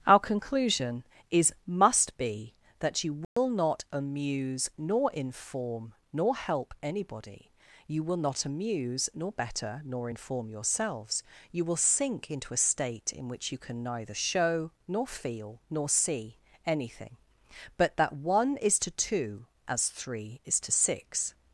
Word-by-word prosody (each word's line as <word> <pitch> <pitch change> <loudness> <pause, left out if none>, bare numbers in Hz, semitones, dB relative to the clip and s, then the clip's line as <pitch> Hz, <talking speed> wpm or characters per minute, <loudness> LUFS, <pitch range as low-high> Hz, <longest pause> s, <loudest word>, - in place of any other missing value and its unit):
Our 200 +1 +12
conclusion 205 - 0 0.3
is 170 -1 +6
must 195 +6 +6
be 110 -2 -5 0.2
that 155 +2 0
you 160 -3 -2
will 175 - -1
not 185 -11 0
amuse, 140 -2 -2
nor 225 - +1
inform, 125 -4 -7 0.2
nor - - +2
help - - -3
anybody; 110 - -8 0.3
you 155 +1 -3
will 175 +3 -2
not 140 -5 0
amuse, 140 - -2
nor 180 +5 -5
better, 120 - -5
nor 125 -2 -6
inform 120 0 -6
yourselves; 110 - -1 0.3
you 175 -1 -1
will 170 0 0
sink 260 - +4
into 135 -5 -7
a 120 - +6
state 115 -3 +1
in 130 - -11
which 125 +2 -6
you 135 - -6
can 120 -3 -9
neither 120 -4 -7
show, 165 - +1 0.2
nor 220 +8 -1
feel, 110 - -9
nor 150 -2 -3
see, 115 -11 +3 0.3
anything, 125 -6 -4 0.6
but - - +2
that - - +3
one 205 - +2
is 210 -5 +5
to 180 - 0
two 120 - -2 0.2
as 120 -6 +2
three 115 0 -9
is - - +3
to - - -7
six. - - +3
140 Hz, 145 wpm, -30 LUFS, 120-175 Hz, 0.6 s, Our